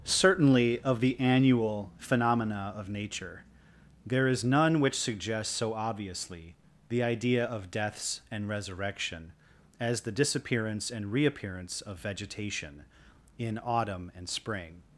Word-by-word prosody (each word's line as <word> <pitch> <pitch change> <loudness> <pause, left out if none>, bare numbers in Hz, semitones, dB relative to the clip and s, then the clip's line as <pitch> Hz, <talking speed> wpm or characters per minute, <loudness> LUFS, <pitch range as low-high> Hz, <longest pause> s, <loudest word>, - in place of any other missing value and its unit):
Certainly 135 -11 +6
of 130 -3 +1
the 130 +1 +2
annual 125 -6 +4
phenomena 115 -5 +1
of 105 -2 -10
nature 105 0 -7 0.6
there 130 +3 +3
is 130 -2 +2
none 155 +6 +5
which 135 -1 +3
suggests 110 -1 -2
so 110 0 -1
obviously 95 -6 -6 0.3
the 120 +1 +1
idea 120 +1 +2
of 110 -6 -7
deaths 105 +2 -3
and 105 -2 -5
resurrection 100 -4 -5 0.5
as 120 0 -1
the 115 - -6
disappearance 115 -6 0
and 105 -4 -7
reappearance 100 -10 -1
of 100 -4 -13
vegetation 100 -6 -7 0.5
in 115 -2 -4
autumn 105 -7 -2
and 90 0 -14
spring. 85 -4 -6
110 Hz, 125 wpm, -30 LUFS, 100-120 Hz, 0.6 s, Certainly